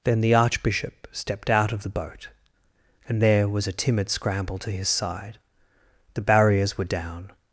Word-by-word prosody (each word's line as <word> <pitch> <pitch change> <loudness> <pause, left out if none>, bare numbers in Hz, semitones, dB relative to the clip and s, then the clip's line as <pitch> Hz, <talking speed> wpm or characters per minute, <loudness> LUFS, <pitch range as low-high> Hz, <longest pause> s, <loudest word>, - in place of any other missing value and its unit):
Then 115 -3 +2
the 115 +1 +4
Archbishop 115 -3 +1
stepped - - -7
out 105 0 +3
of 105 -3 -7
the - - -7
boat, - - -9 0.8
and 115 -2 -2
there 105 -2 +4
was 100 0 -2
a 95 - -4
timid 105 -3 -1
scramble 95 -1 -3
to 110 - -8
his 95 -1 -4
side. - - -2 0.8
The - - -4
barriers 105 -1 +4
were 95 - -3
down. 85 +2 -7
105 Hz, 165 wpm, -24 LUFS, 95-110 Hz, 0.8 s, the